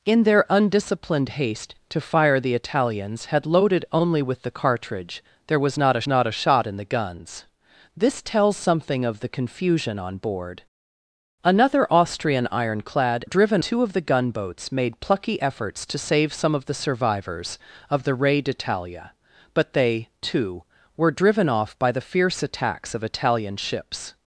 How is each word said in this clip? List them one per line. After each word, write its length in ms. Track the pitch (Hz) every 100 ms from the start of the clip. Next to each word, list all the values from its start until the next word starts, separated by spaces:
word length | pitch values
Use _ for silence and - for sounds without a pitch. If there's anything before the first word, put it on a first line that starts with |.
In 200 | - 233
their 220 | 220 208 -
undisciplined 800 | 196 208 202 - 190 - 151 127
haste 460 | 135 123 107 - - _
to 120 | 165
fire 380 | - 165 151 135
the 160 | 127
Italians 720 | 120 - 147 120 104 98 113
had 200 | - 151
loaded 400 | 151 175 202 180 -
only 320 | 165 175 160
with 180 | 131 127
the 80 | 123
cartridge, 760 | - 139 120 - 101 87 - _ _
there 140 | - 156
was 180 | 139 147
not 180 | 139
a 120 | 120 143
not 180 | 131
a 120 | 117 -
shot 320 | 156 131 110
in 80 | 98
the 80 |
guns. 640 | 101 120 98 85 85 - - _ _ _ _ -
This 260 | 240 -
tells 340 | - 220 208 196
something 480 | - 165 - 135
of 140 | 120 104
the 100 | 123
confusion 720 | - 123 - 180 165 123 104
on 200 | 92 95
board. 440 | 113 95 87 90 _ _ _ _ _ _ _ _
Another 500 | 175 190 269 285 -
Austrian 540 | 170 175 - 160 135 120
ironclad 720 | 107 117 107 - 147 123 120
driven 400 | - 180 208 208
two 220 | - 240
of 120 | 240
the 120 | 185 151
gunboats 680 | 131 123 110 95 87 -
made 280 | 131 123 -
plucky 420 | - 196 - 214
efforts 420 | 139 - 107 - -
to 100 | 143
save 340 | - 151 151
some 220 | - 160
of 120 | 147 131
the 100 | 143
survivors 840 | - 120 120 101 95 85 87 - - - -
of 140 | 143
the 100 | 143
"Re 260 | 123 139 147
d'Italia," 760 | 139 123 - 98 87 87 87 _ _ _ _ -
but 180 | 156
they, 360 | 147 120 113 113 _
too, 400 | - 160 101 90 _ _ _ -
were 140 | 165
driven 400 | 143 190 214 165
off 300 | 110 107 -
by 120 | 123
the 100 | 123
fierce 420 | - 185 180 -
attacks 500 | 147 - 120 87 -
of 100 | 117
Italian 540 | 110 - 131 117 104 98
ships. 560 | - 117 - - - _ _